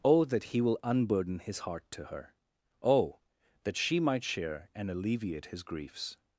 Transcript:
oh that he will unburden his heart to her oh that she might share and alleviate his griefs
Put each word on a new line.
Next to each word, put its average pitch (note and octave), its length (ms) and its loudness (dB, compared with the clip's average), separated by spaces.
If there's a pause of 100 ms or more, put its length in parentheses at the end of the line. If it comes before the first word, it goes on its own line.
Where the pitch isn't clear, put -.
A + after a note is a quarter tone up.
oh D#3 220 8
that B2+ 200 -2
he A#2+ 160 0
will A#2 220 2
unburden G#2 560 2
his - 200 -8
heart E2+ 340 -8
to D2+ 140 -12
her - 280 -12 (480)
oh A#2+ 380 4 (440)
that G2+ 120 -4
she - 240 0
might C3+ 240 2
share D#2+ 500 -6
and G2+ 160 -6
alleviate F#2 560 -4
his F2+ 160 -10
griefs - 540 -10 (220)